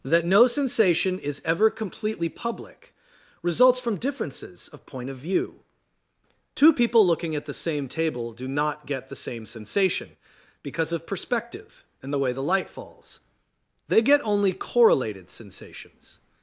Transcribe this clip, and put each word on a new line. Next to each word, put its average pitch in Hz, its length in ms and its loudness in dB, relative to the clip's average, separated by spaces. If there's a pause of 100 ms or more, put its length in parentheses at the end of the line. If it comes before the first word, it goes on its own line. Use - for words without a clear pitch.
That 165 220 2
no 196 220 8
sensation 190 720 2
is 143 260 -4
ever 170 240 2
completely 214 580 -4
public, 147 680 -8 (480)
results 226 360 4
from 214 180 -2
differences 143 720 -6
of - 180 -18
point 131 240 -8
of 135 60 -10
view. 139 420 -2 (960)
Two 320 180 6
people 233 320 4
looking 165 300 0
at 151 100 -4
the 147 80 -8
same 147 340 -2
table 131 460 -4
do 123 140 -8
not 143 400 -2
get 135 220 -6
the - 60 -10
same 117 300 -6
sensation, - 680 -2 (520)
because 160 280 -4
of 160 160 -4
perspective - 760 -6 (180)
and 139 120 -6
the 143 60 0
way 131 140 0
the 131 100 -4
light 170 260 -2
falls. - 520 -14 (680)
They 208 160 4
get 285 200 4
only 202 300 2
correlated 127 800 2
sensations. - 880 -12 (220)